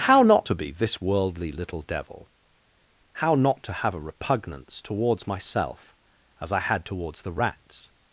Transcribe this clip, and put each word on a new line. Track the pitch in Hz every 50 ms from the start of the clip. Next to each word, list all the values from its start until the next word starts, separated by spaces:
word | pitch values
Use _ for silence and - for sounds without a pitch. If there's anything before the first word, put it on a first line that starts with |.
| -
How | - 269 277 247
not | 220 214 - -
to | - -
be | 80 78 71
this | 71 85 113 110 - -
worldly | 90 92 98 101 95 95 87 85 87 80
little | 69 82 90 - - 82
devil? | 80 - 82 76 71 - - - - _ _ _ _ _ _ _ _ _ _ _ _ _ _ _ _ _ _
how | - 156 160 156
not | 139 131 139 135 - -
to | -
have | 98 - - 110 92
a | 80
repugnance | 73 78 - _ - - 139 113 - - 78 67 - - - -
towards | - - 107 101 117 120 113 101 -
myself | 101 98 92 - - - 110 85 64 58 - - - _ _ _ _ _ _ _ _ _ _
as | - 90
I | 98 92
had | - - 110 92 -
towards | - 104 90 85 80 78 -
the | - 95
rats? | 85 113 120 107 - _ _ _ - - - - _ _ _ _